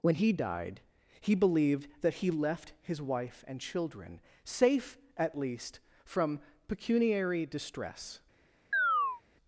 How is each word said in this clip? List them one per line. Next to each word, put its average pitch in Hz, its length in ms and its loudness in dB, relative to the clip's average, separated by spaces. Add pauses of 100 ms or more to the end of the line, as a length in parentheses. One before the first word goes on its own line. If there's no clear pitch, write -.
When 165 140 4
he 214 180 4
died, 95 500 -4 (380)
he 208 160 2
believed 151 540 4 (120)
that 165 140 2
he 180 160 0
left 151 400 -2 (100)
his 151 200 -6
wife 127 440 -4
and 131 140 -10
children 104 600 -6 (220)
safe, - 540 2 (200)
at 160 200 -2
least, 127 420 -6 (240)
from 151 360 -2 (280)
pecuniary 196 800 2
distress. - 760 -10 (1300)